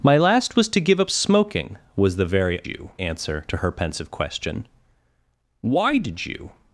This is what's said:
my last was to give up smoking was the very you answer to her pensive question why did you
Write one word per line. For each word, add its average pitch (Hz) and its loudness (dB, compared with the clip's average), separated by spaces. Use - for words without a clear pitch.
my 143 8
last 196 2
was 226 4
to 208 0
give 180 4
up 190 0
smoking 196 0
was 98 4
the 95 0
very 90 0
you - -12
answer 80 -6
to - -4
her 87 0
pensive 80 -6
question - -6
why 196 0
did 85 -4
you - -10